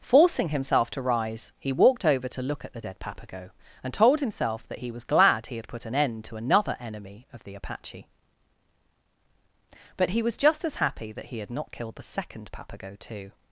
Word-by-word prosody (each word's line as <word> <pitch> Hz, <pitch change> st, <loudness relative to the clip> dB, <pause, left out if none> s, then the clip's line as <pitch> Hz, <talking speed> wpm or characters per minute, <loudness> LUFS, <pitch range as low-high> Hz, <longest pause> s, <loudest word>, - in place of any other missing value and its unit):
Forcing 295 Hz, -, +5 dB
himself 135 Hz, -5 st, +4 dB
to 135 Hz, -, -5 dB
rise, 115 Hz, -3 st, -1 dB
he 135 Hz, -, -4 dB
walked 240 Hz, -, +5 dB
over 135 Hz, -6 st, +2 dB
to 130 Hz, 0 st, -6 dB
look 145 Hz, +3 st, -5 dB
at -, -, -14 dB
the 115 Hz, -, -10 dB
dead 95 Hz, -4 st, -10 dB
Papago, 90 Hz, 0 st, -12 dB, 0.3 s
and 130 Hz, -, -5 dB
told 250 Hz, +8 st, +5 dB
himself 115 Hz, -, -3 dB
that -, -, -9 dB
he 125 Hz, 0 st, -7 dB
was 120 Hz, 0 st, -8 dB
glad 110 Hz, +1 st, +5 dB
he 125 Hz, -, -9 dB
had 115 Hz, -, -10 dB
put 120 Hz, 0 st, -8 dB
an 115 Hz, -, -7 dB
end 125 Hz, -6 st, 0 dB
to 110 Hz, -, -6 dB
another 130 Hz, -, +2 dB
enemy 105 Hz, 0 st, -12 dB
of 120 Hz, -, -17 dB
the 100 Hz, -, -13 dB
Apache. 95 Hz, -5 st, -11 dB, 1.9 s
But 185 Hz, -1 st, +1 dB
he 230 Hz, +4 st, 0 dB
was 235 Hz, -1 st, 0 dB
just 305 Hz, +3 st, +3 dB
as 320 Hz, -, +1 dB
happy 110 Hz, -1 st, -3 dB
that -, -, -11 dB
he 120 Hz, -, -9 dB
had 105 Hz, +1 st, -9 dB
not 145 Hz, +5 st, -7 dB
killed 115 Hz, -2 st, -9 dB
the -, -, -13 dB
second -, -, -4 dB
Papago 95 Hz, +1 st, -13 dB
too. 100 Hz, -3 st, -11 dB
120 Hz, 205 wpm, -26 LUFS, 110-155 Hz, 1.9 s, Forcing